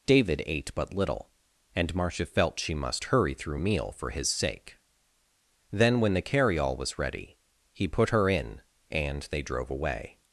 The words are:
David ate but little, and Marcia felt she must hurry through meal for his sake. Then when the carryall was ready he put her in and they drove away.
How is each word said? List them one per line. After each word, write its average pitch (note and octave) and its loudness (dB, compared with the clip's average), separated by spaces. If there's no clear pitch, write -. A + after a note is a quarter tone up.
David G#2+ 6
ate D2+ -4
but - -4
little, E2+ -2
and E2+ 0
Marcia F2 -2
felt - 2
she - -4
must C2+ -4
hurry G#2+ 2
through D2 -6
meal E2+ 0
for - -8
his - -4
sake. - -4
Then A#2 4
when G#2 4
the F#2 2
carryall E2 0
was C2 -6
ready - -6
he G2 0
put A2+ 2
her G2+ 2
in C#2+ -2
and C#2+ -4
they D2+ -2
drove B1+ -6
away. C2+ -6